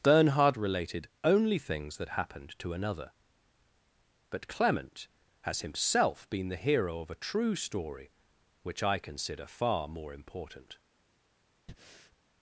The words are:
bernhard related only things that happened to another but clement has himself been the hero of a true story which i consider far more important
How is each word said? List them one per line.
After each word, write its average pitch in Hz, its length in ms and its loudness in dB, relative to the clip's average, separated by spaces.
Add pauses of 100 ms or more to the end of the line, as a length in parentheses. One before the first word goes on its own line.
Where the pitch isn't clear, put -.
bernhard 143 540 8
related 90 520 -2 (140)
only 202 360 4
things 76 380 -6
that - 200 -6
happened 71 400 -8
to 87 160 -6
another 87 380 -6 (1200)
but - 180 -8
clement 110 640 -2 (320)
has 78 200 -4
himself 85 680 0
been 95 180 -4
the 92 160 -6
hero 98 380 2
of 80 100 -10
a 82 40 -8
true 220 420 -2
story 73 540 -6 (520)
which - 180 -6
i 101 180 2
consider 73 460 -8
far 90 440 0
more 78 240 -8
important 73 640 -12 (1700)